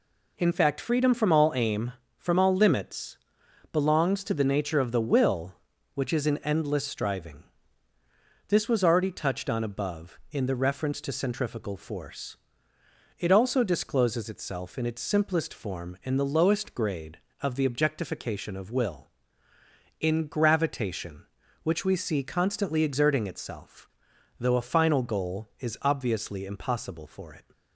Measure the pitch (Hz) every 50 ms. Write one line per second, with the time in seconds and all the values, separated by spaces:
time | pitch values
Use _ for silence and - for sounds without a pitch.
0 | _ _ _ _ _ _ _ - 175 170 170 - 165 147 147 - - - 240 254
1 | 240 254 240 247 220 185 165 151 151 156 127 127 117 110 104 104 117 123 - _
2 | _ _ _ _ _ - 165 175 190 190 190 185 214 196 139 104 92 - - -
3 | - - - _ _ _ _ _ _ _ _ _ - _ - 156 143 151 151 160
4 | 170 180 196 196 - - 180 143 135 135 139 139 143 - 160 147 131 120 113 120
5 | 113 117 180 254 240 143 98 82 85 95 - _ _ _ _ _ _ _ _ 139
6 | 135 - 170 156 139 147 143 147 - 151 151 160 151 143 143 143 - - - -
7 | 113 101 98 92 80 82 73 73 - _ _ _ _ _ _ _ _ _ _ _
8 | _ _ _ _ _ _ _ _ _ _ 202 214 214 - 233 196 185 165 170 180
9 | 180 190 185 - - 143 127 - - - 120 113 113 104 101 - 101 92 85 80
10 | 82 85 - - - - - 143 127 123 135 120 131 135 139 - - 147 147 -
11 | - - 127 - - 123 120 - 131 110 - 110 - 104 101 - - - 110 92
12 | 78 69 - - - - - _ _ _ _ _ _ _ _ _ _ _ _ _
13 | _ _ _ _ 175 165 185 214 254 254 - 269 240 180 175 - - - - 135
14 | 123 117 110 120 107 - 101 - - - 95 87 90 - - - 120 120 120 -
15 | - - - 202 202 - 180 165 - - - - - 107 95 87 87 90 90 -
16 | - 131 131 135 139 139 143 160 170 190 208 202 - - _ - 113 104 92 82
17 | 78 78 78 - _ _ _ _ - 139 123 131 135 131 120 - 156 151 - -
18 | 160 - 165 - - 123 104 98 - - 95 95 95 98 117 131 120 95 78 -
19 | - _ _ _ _ _ _ _ _ _ _ _ _ _ _ _ _ _ _ _
20 | - 160 156 160 160 147 - 156 156 156 160 151 160 156 - - 117 95 87 -
21 | - 87 73 73 - _ _ _ _ _ _ _ _ 156 165 - - 190 190 175
22 | - - 160 139 131 - - 180 180 202 - - 208 156 156 160 160 151 131 131
23 | 147 147 139 123 107 95 87 - - - 85 78 78 _ - - - _ _ _
24 | _ _ _ _ _ _ _ _ 120 127 123 123 117 - - 165 160 165 156 131
25 | 120 - 107 98 92 90 92 107 107 _ _ _ - 117 - - - 139 147 139
26 | 127 123 113 104 - - 101 95 98 98 101 - - - 123 113 - - 87 82
27 | 78 - - - 90 78 73 - _ _ _ _ _ _ _